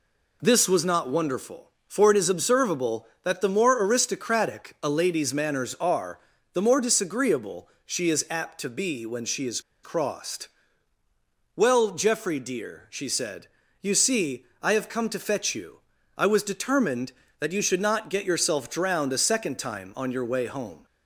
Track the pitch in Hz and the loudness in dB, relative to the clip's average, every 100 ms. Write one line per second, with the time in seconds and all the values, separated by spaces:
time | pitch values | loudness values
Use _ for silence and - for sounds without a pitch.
0 | _ _ _ _ 175 247 - 185 175 175 | _ _ _ _ 4 4 4 2 4 0
1 | 127 151 156 127 - 87 - _ _ - | 0 -2 -2 -4 -8 -16 -20 _ _ 6
2 | 208 208 170 180 185 254 247 147 123 113 | 6 8 4 0 2 2 2 0 -2 -4
3 | - _ 180 185 202 202 240 247 196 247 | -8 _ -4 0 0 4 4 4 2 2
4 | - 196 - 226 175 107 - _ 151 147 | 2 -4 0 0 0 -4 -18 _ -2 2
5 | 180 160 135 143 151 139 117 - 170 147 | 2 2 -2 -2 -2 -2 -4 -2 0 0
6 | 92 87 _ _ _ 170 214 277 240 - | -2 -12 _ _ _ 0 4 4 4 0
7 | 185 208 269 143 104 90 - _ - - | 0 0 2 2 0 -12 -14 _ -8 -2
8 | 175 151 - 165 165 - 143 117 190 131 | 0 0 -2 -6 -6 -8 -10 -6 -6 -6
9 | 113 120 113 - 131 107 - _ - 170 | -6 -6 -6 -4 -4 -6 -10 _ -6 -2
10 | 135 92 - - - _ _ _ _ _ | -2 -4 -12 -12 -14 _ _ _ _ _
11 | _ _ _ _ _ - 226 247 214 170 | _ _ _ _ _ 2 4 6 2 2
12 | 196 220 185 147 120 120 92 82 - - | 0 0 -2 -4 -6 -8 -8 -14 -16 -10
13 | 135 - 113 92 - _ _ _ 196 196 | -6 -4 -6 -10 -18 _ _ _ -2 2
14 | - 254 156 120 _ _ 170 214 214 226 | 2 2 0 -4 _ _ 0 0 0 -4
15 | 226 202 - 202 - 113 82 - _ _ | -4 -4 -4 -2 -2 -6 -12 -18 _ _
16 | _ - 185 214 208 190 - 277 190 123 | _ -2 2 2 0 -8 0 2 2 0
17 | 127 _ _ _ 156 196 202 180 208 214 | -6 _ _ _ -4 -2 0 0 2 0
18 | 160 190 196 165 - 151 120 - 190 170 | -2 -4 0 0 2 0 -2 -4 0 0
19 | 143 131 - 220 180 131 127 104 95 104 | 0 0 2 0 -2 -6 -6 -8 -10 -6
20 | 131 123 120 127 117 131 110 76 _ _ | -4 -4 -2 -2 -2 -6 -10 -12 _ _